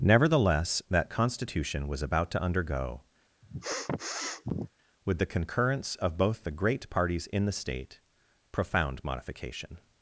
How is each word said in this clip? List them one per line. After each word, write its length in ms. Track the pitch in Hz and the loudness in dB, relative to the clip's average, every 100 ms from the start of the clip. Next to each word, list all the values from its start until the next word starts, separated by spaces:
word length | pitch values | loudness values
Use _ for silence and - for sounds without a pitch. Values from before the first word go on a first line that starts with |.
Nevertheless, 760 | 95 117 156 160 98 78 87 - - | 8 8 8 6 6 4 0 -4 2
that 220 | 87 - | 2 2
Constitution 760 | - 120 - 120 - 71 71 71 | 0 0 0 -4 -4 -2 -4 -4
was 140 | 71 | -4
about 300 | 73 80 85 | 0 0 0
to 100 | 95 | -2
undergo, 600 | 90 90 80 69 65 58 _ _ _ _ - - - - - - - - - - - - - _ _ _ | 0 0 0 -4 -4 -8 _ _ _ _ -14 -10 -8 -8 -6 -8 -8 -8 -8 -8 -4 -4 -4 _ _ _
with 140 | - 85 | -2 0
the 80 | 95 | 0
concurrence 680 | - 82 - 123 135 - - | 0 -2 0 0 0 -6 -2
of 200 | 92 80 | -2 2
both 280 | 98 113 | 2 2
the 60 | 82 | -6
great 380 | 76 104 135 - | 0 0 0 -2
Parties 380 | - 87 85 - | 0 0 -2 -2
in 180 | 101 | -2
the 80 | 101 | 0
State, 480 | - - 64 65 - _ _ _ _ _ | -2 -6 -8 -10 -18 _ _ _ _ _
profound 540 | - 92 95 73 67 | -4 0 0 0 -4
modification. 720 | 73 64 - - 64 - - 85 _ _ | -6 -6 -8 -12 -12 -10 -14 -16 _ _